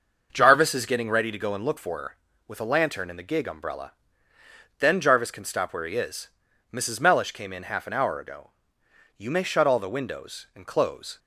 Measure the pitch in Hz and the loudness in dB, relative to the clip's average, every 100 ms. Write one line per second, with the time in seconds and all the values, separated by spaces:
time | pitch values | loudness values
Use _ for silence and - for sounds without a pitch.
0 | _ _ _ - 131 139 156 135 - 123 | _ _ _ 6 8 8 6 0 -2 -2
1 | 113 113 113 104 104 101 123 156 92 80 | 0 0 0 -4 -4 -2 -4 -4 -6 -8
2 | 71 _ _ _ - 110 110 147 160 - | -10 _ _ _ -18 -8 -2 0 0 -2
3 | 90 87 92 160 110 78 78 71 69 _ | -8 -10 -4 -4 -4 -8 -8 -8 -12 _
4 | _ _ _ _ - - _ _ 139 185 | _ _ _ _ -20 -20 _ _ 2 4
5 | 147 127 117 - 98 104 90 87 82 113 | 4 4 2 -8 -6 -4 -4 -6 -4 -4
6 | 85 - - _ _ _ _ 120 123 110 | -6 -10 -14 _ _ _ _ -8 -6 2
7 | 165 151 101 - 101 92 90 98 - 120 | 4 4 0 -10 -12 -12 -8 -8 -4 -2
8 | 120 73 65 71 - _ _ _ _ _ | -2 -2 -10 -16 -18 _ _ _ _ _
9 | _ _ 104 175 185 170 143 123 98 123 | _ _ -4 -4 0 4 4 4 0 -4
10 | 117 71 - - - 104 92 160 104 71 | -6 -10 -12 -16 -18 -20 -4 0 0 -2
11 | - - | -16 -16